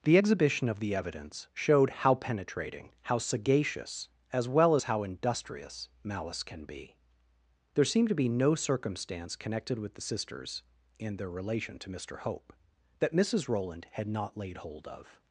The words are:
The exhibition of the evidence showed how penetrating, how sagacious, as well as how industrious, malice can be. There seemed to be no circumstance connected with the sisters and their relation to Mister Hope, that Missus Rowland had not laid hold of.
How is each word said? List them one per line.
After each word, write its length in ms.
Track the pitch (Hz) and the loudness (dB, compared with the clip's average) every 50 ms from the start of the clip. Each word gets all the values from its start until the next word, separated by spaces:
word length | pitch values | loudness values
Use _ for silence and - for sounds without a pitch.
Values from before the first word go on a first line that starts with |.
| - | 6
The 140 | 151 160 | 8 8
exhibition 540 | 185 208 208 220 170 160 143 - - 135 117 | 8 8 6 4 4 4 2 4 2 -2 -2
of 100 | 107 98 | -2 -2
the 160 | 113 104 98 | -2 -2 -2
evidence 540 | 95 87 87 80 76 73 76 - - - _ | -2 -2 -4 -8 -10 -12 -12 -14 -16 -16 _
showed 380 | _ - - - 151 143 135 131 | _ -4 4 4 6 6 6 4
how 240 | - - - 135 131 | 2 2 4 4 4
penetrating, 760 | 131 - - 120 101 92 - - 87 78 76 - 73 - - _ _ | 4 2 -4 -4 -4 -6 -8 -8 -8 -8 -8 -10 -12 -14 -18 _ _
how 160 | _ - 123 120 | _ -2 -2 -2
sagacious, 880 | - - - 113 104 131 135 147 147 - - - - - - - - _ _ _ _ _ | 0 -2 -4 0 4 4 4 4 4 0 -4 -8 -10 -10 -12 -12 -14 _ _ _ _ _
as 160 | - 127 117 | -2 -2 -2
well 300 | 123 131 156 165 170 156 | 2 4 6 6 6 6
as 80 | 135 | 4
how 200 | - - 113 107 | 2 0 -2 -2
industrious, 880 | 101 95 92 - - 123 117 - - - - 71 73 71 - - - - _ _ | -2 -4 -6 -2 -2 -2 -2 -2 -6 -10 -12 -12 -12 -14 -14 -14 -16 -16 _ _
malice 400 | _ 104 101 92 80 82 85 - | _ -6 -6 -4 -6 -6 -8 -8
can 220 | - - - 82 76 | -10 -10 -12 -12 -12
be. 320 | 71 73 69 67 - _ _ _ _ _ _ _ _ _ _ _ _ _ _ _ _ | -12 -12 -12 -14 -14 _ _ _ _ _ _ _ _ _ _ _ _ _ _ _ _
There 120 | _ 147 139 | _ 2 2
seemed 240 | - - 226 233 214 | 4 4 4 4 4
to 60 | 202 | 2
be 140 | 147 131 117 | 2 2 2
no 260 | 120 120 131 147 160 | 2 4 4 4 4
circumstance 840 | 151 - - 135 120 - 110 92 - - - 92 85 85 85 - | 2 2 0 0 0 0 -6 -6 -6 -8 -8 -8 -8 -8 -10 -10
connected 420 | _ - 110 110 113 - - 127 110 | _ -6 -4 -4 -4 -2 -4 -4 -4
with 160 | 104 101 _ | -4 -8 _
the 80 | - | -10
sisters 600 | - - 120 98 - - - 65 64 - - - _ _ _ _ _ _ _ _ | -8 -6 -6 -6 -6 -8 -10 -12 -10 -10 -12 -12 _ _ _ _ _ _ _ _
and 160 | 110 107 101 | -8 -8 -6
their 140 | 92 98 90 | -6 -6 -6
relation 480 | 87 92 92 104 113 113 - - - - | -6 -6 -4 -2 -2 -4 -4 -6 -12 -14
to 100 | - 95 | -12 -10
Mister 280 | 95 90 - - - | -10 -10 -10 -10 -12
Hope, 360 | - - 120 92 - _ - - _ _ _ _ _ _ _ _ _ | -6 -4 -4 -4 -6 _ -20 -20 _ _ _ _ _ _ _ _ _
that 160 | 160 - 160 | 0 2 4
Missus 340 | 170 202 - - 202 143 - | 2 2 4 2 0 2 2
Rowland 380 | 117 101 95 90 82 85 - - | 0 0 0 -4 -6 -10 -12 -8
had 140 | - - 107 | -6 -6 -4
not 300 | 107 107 107 104 - _ | -2 -2 -2 -2 -4 _
laid 220 | 107 101 92 90 - | -8 -8 -8 -8 -10
hold 280 | - 82 76 76 - | -10 -10 -12 -12 -12
of. 320 | - 64 67 69 - - _ _ _ | -14 -14 -14 -16 -20 -20 _ _ _